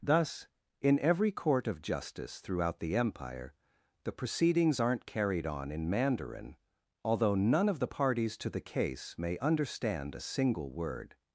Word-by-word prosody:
Thus, 155 +1 +2 0.3
in 140 0 +6
every 175 +8 +4
court 140 -9 +1
of 90 -9 -3
justice - - -5
throughout 85 -3 -2
the 80 - -2
Empire 65 - -2 0.5
the - - -3
proceedings 165 -5 +3
aren't 120 0 +1
carried 95 -6 -1
on 70 -2 -5
in 80 +2 -3
Mandarin, 125 +3 -1 0.5
although 110 -2 +3
none 125 - +4
of 185 -8 0
the 125 - +1
parties 120 -5 0
to - - -4
the - - -4
case 65 - -4
may 85 +1 -2
understand 120 - -1
a - - -10
single 115 - 0
word. 65 - -6
115 Hz, 155 wpm, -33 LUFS, 85-140 Hz, 0.5 s, in